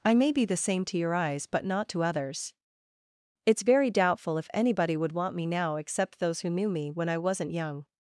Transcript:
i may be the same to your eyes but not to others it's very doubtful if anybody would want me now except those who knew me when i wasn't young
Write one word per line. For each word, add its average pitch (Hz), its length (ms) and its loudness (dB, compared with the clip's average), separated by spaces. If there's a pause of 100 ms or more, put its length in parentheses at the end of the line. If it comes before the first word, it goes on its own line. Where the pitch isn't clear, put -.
i 226 100 6
may 262 180 6
be 285 140 2
the 185 120 0
same 185 280 0
to - 120 -4
your 170 160 0
eyes 151 320 -2
but - 200 -4
not 190 240 -2
to 170 140 -2
others 147 500 -4 (920)
it's 220 180 4
very 262 260 4
doubtful 180 480 2
if 156 160 -6
anybody 190 440 2
would 156 140 0
want 175 240 -4
me 170 100 -4
now 170 300 -2
except - 440 -4
those 170 220 -2
who 180 80 -2
knew 185 200 0
me 151 220 -2
when 170 180 -2
i 165 80 0
wasn't 180 340 -2
young 151 340 -6 (200)